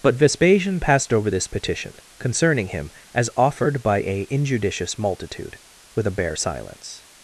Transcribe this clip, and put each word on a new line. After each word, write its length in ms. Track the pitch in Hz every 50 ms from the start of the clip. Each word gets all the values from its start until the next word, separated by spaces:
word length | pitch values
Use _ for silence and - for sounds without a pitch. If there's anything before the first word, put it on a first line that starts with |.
But 140 | - 135 123
Vespasian 640 | 127 151 143 - - 165 180 196 202 180 196 190 175
passed 340 | - 156 143 135 - - 120
over 160 | 110 104
this 200 | 107 92 92 -
petition 480 | - - 95 - - 85 - - 95 - - - - -
concerning 500 | - - 123 113 - 165 165 151 123 98
him, 240 | 90 - 82 71 - - - - - -
as 160 | 120 120 110 -
offered 460 | - 123 143 - - - 151 143 131
by 180 | - 110 101 101
a 260 | - - 98 98 98 -
injudicious 720 | 135 139 147 135 131 113 101 98 - - 87 - - -
multitude, 580 | 107 101 90 - 90 78 - - 82 - - - - - - - - - -
with 100 | - 107
a 60 | 101
bare 260 | 92 101 90 82 78
silence. 720 | - - 101 76 62 52 50 50 - - - - - - - - -